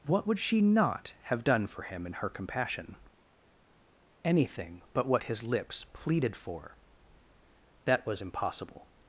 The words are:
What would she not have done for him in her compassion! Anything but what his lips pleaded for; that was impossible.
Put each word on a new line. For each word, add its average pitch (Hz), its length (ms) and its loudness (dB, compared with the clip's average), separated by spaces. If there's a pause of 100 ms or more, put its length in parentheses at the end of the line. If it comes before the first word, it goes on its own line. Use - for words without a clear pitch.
What 170 220 0
would 208 120 0
she 220 220 2
not 208 600 4
have 117 200 0
done 113 240 4
for - 160 -10
him 87 220 -8
in 87 80 -8
her - 160 -4
compassion! 98 680 -6 (1300)
Anything 98 600 0 (100)
but 127 140 2
what 127 160 2
his 110 180 -4
lips 113 520 -4
pleaded 156 420 0
for; - 420 -12 (1080)
that 127 200 2
was 104 160 -2
impossible. - 680 -6 (180)